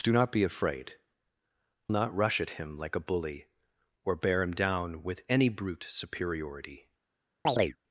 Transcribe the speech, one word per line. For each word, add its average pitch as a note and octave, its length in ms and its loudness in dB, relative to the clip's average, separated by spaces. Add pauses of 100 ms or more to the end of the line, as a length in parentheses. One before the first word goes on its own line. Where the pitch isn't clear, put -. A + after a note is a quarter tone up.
Do A#2 80 4
not A#2+ 200 6
be G#2+ 120 4
afraid. D2+ 500 -2 (960)
not G#2+ 260 0
rush G#2+ 240 2
at E2 120 -2
him D2+ 260 -8
like D#2 180 -6
a E2+ 40 0
bully, D#2+ 480 -4 (580)
or F#2 100 2
bear F#2 260 2
him F2+ 100 0
down F2 520 -2
with F2+ 240 -6
any B2+ 220 6
brute G2 380 -4
superiority. D2 1000 -6 (1040)